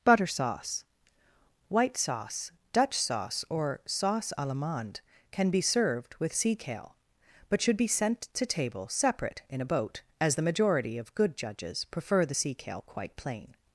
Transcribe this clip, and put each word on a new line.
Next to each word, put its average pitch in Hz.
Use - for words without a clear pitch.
Butter 220
sauce, -
white 247
sauce, -
Dutch 262
sauce, -
or 151
sauce 214
Allemande 139
can 190
be 180
served 170
with 165
sea 226
kale, -
but 208
should 233
be 240
sent 220
to -
table 117
separate -
in 131
a 127
boat, 131
as 156
the 160
majority 165
of 113
good 208
judges 98
prefer 180
the 143
sea 143
kale 98
quite -
plain. 113